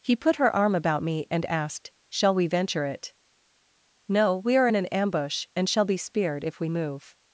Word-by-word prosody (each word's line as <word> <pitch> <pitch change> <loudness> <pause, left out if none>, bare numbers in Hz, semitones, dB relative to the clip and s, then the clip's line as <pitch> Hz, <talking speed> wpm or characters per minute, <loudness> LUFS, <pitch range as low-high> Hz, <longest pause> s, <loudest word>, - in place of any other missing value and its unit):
He 245 - +2
put 320 +6 +2
her 250 -5 +4
arm 200 0 +3
about 160 -3 0
me 160 -2 -3
and 170 0 -1
asked, 155 -2 -4 0.2
"Shall 195 -2 +3
we 180 -2 +2
venture 175 -3 -1
it?" 140 -2 -8 0.9
"No 205 -2 +3
we 240 +7 +2
are 260 -1 +6
in 230 -3 +3
an 195 -3 +1
ambush 180 -7 -2
and 185 +1 0
shall 210 +2 +3
be 200 -2 -1
speared 170 - -3
if 160 - -6
we 165 -1 -3
move." 150 -4 -6
180 Hz, 205 wpm, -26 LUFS, 160-205 Hz, 0.9 s, are